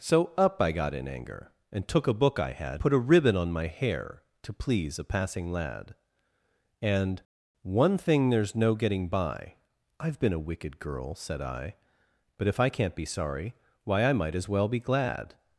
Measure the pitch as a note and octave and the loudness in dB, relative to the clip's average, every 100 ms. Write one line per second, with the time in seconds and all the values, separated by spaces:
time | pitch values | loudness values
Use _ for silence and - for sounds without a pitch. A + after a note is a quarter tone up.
0 | - E3 F3 - F#3+ F#3+ E2+ E2 D2+ C#2 | 4 2 4 2 2 4 0 0 -2 -2
1 | C2 C2 B1 G1+ - _ _ G#2 F#2 E3 | -6 -8 -10 -14 -16 _ _ -8 0 0
2 | C#3 G#2+ C#3 - C2+ C2 C2+ C#2+ D3 C#3 | 2 2 2 2 -4 -4 -8 -2 2 2
3 | A#2+ E3+ C3 G2 F2 E2+ E2 - B2+ D2+ | 6 6 6 4 0 -2 -4 -4 -2 -2
4 | G1+ - _ _ - - - A2 D#2 D2 | -6 -14 _ _ -16 -8 -2 0 0 -6
5 | E2+ G#2 F#2+ G2 F2 F2 D#2 G#1+ G1+ - | -4 -2 -2 -4 -4 -4 -4 -6 -14 -20
6 | _ _ _ _ _ _ _ _ G#2+ G2 | _ _ _ _ _ _ _ _ 0 2
7 | F#2+ F#2 _ _ _ _ F2+ G2+ D#3+ G3 | 2 -2 _ _ _ _ -2 2 4 2
8 | - D3 C3 A#2 G2+ A2+ A2+ A2 A2 G2 | 4 4 6 4 2 2 2 2 0 0
9 | F2+ G2 E2+ G1+ - _ _ _ _ _ | 0 0 -2 -4 -12 _ _ _ _ _
10 | D#3+ C#3+ A2+ E2 D#2 E2 D#2 - D2+ C2+ | -6 0 0 0 -4 -6 -8 -10 -8 -6
11 | C2 - - C#2+ C2 B1+ D2+ - _ _ | -8 -10 -8 -6 -6 -6 -8 -12 _ _
12 | _ _ _ - G2+ - C3 - F#2+ - | _ _ _ -2 -2 2 0 2 -2 -2
13 | D#2+ - D2+ C#2 G2 - _ _ - G2 | -6 -4 -4 -4 -8 -12 _ _ -2 0
14 | B2 C3 D#2+ F2+ F#2 G2+ G#2 A#2+ A#2+ C3 | 2 2 0 -2 -2 0 0 -2 -2 -2
15 | C3 - G#2 - _ | -2 -6 -10 -18 _